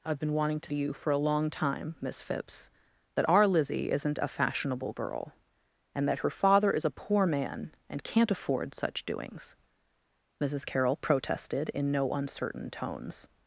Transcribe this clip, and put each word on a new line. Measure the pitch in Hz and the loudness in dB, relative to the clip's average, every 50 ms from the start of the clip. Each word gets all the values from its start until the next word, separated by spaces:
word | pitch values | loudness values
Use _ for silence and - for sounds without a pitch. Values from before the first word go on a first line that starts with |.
| _ | _
"I've | 160 156 139 | -4 -2 0
been | 156 151 151 | 0 0 2
wanting | 151 151 151 151 151 | 2 2 0 0 -2
to | - - | -4 -4
to | 147 | -2
you | 147 143 143 | -2 -2 -2
for | 147 - - 156 | -4 -2 0 2
a | 143 143 | 2 2
long | 147 151 151 151 156 156 | 4 2 2 2 0 0
time, | - - 160 143 139 - - 147 165 - | -2 0 0 0 0 -2 -6 -8 -8 -6
Miss | 131 131 - - | -6 -6 -6 -8
Phipps, | - - - - - - - - - - _ _ _ _ _ _ _ _ _ | -4 -4 -4 -4 -4 -8 -12 -14 -16 -20 _ _ _ _ _ _ _ _ _
that | - 139 | 0 2
our | 151 170 202 214 | 4 6 6 6
Lizzie | 202 185 165 143 135 - 131 135 - | 6 4 4 2 2 -2 -2 0 0
isn't | - 143 - 151 147 - | 0 0 0 0 0 0
a | - | -2
fashionable | 135 - - 135 127 - - - 139 131 127 135 113 117 | -4 0 0 0 0 0 -4 -2 -2 -2 -2 -4 -6 -4
girl, | - 113 - 52 55 - - - _ _ _ _ _ _ _ _ _ _ _ _ | -4 -6 -4 -4 -6 -8 -10 -14 _ _ _ _ _ _ _ _ _ _ _ _
and | 143 143 | 0 0
that | 139 127 - | 0 0 0
her | - 147 | 0 -2
father | - - - 196 196 202 202 202 | 0 2 4 6 6 6 6 4
is | - 156 - | 2 2 0
a | 156 | -2
poor | - - - - 208 208 196 | -4 -4 -2 0 2 4 4
man | 180 151 143 135 - - - - 156 - _ _ _ | 4 2 0 0 -2 -4 -8 -8 -10 -12 _ _ _
and | - 143 - | -10 -8 -8
can't | - - 226 233 - | 2 4 4 4 4
afford | 185 - - - 135 - 78 139 - | 2 -2 0 0 0 0 0 -4 -4
such | - - - - - - | -4 -4 -4 -4 -4 -4
doings," | - - 50 - - - 170 - - - _ _ _ _ _ _ _ _ _ _ _ _ _ _ _ _ _ | -4 -4 -4 -6 -8 -10 -14 -14 -16 -18 _ _ _ _ _ _ _ _ _ _ _ _ _ _ _ _ _
Missus | 147 139 147 139 - | -2 -2 -2 -4 -6
Carroll | - - 135 131 123 143 | -2 0 2 2 2 2
protested | - - - 151 135 - - - - - - - - 151 - | 0 2 2 2 2 4 -2 -4 -4 -2 -4 -2 -2 -2 -2
in | - - 143 143 | -2 0 0 2
no | 143 139 139 131 - | 2 2 0 0 0
uncertain | 143 143 139 - - 127 - - - - - | -2 -2 -4 -4 -4 -4 -4 -4 -6 -8 -8
tones. | - - 131 - 80 55 60 - - - - _ _ _ _ | -6 -6 -6 -6 -4 -6 -8 -8 -10 -10 -12 _ _ _ _